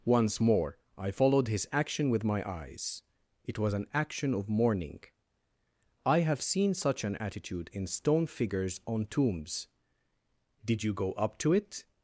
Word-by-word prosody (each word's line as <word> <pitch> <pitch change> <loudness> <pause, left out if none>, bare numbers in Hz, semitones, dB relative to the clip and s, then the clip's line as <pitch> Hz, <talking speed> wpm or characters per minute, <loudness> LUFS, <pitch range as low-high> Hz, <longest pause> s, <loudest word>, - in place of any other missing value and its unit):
Once 115 -3 +4
more 115 -1 +3 0.2
I 95 +1 -3
followed 135 +4 +4
his 105 -3 -1
action 145 -1 +1
with 115 -2 +1
my 105 -2 0
eyes. 80 -8 -6 0.4
It - - -8
was 105 -1 +1
an 100 0 -2
action 145 -2 0
of 100 -1 -3
mourning. 105 -8 +1 1.0
I 160 - +6
have 155 -5 +1
seen 195 0 +3
such 140 - 0
an 100 -1 -2
attitude 95 -5 -7
in 100 -1 -5
stone 150 - +2
figures 95 - -3
on 110 -1 -2
tombs. 105 - -1 1.0
"Did 115 -2 0
you 105 -1 0
go 95 -1 -2
up 110 +1 -2
to 155 0 +4
it?" 200 +1 0
110 Hz, 160 wpm, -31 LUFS, 100-140 Hz, 1.0 s, I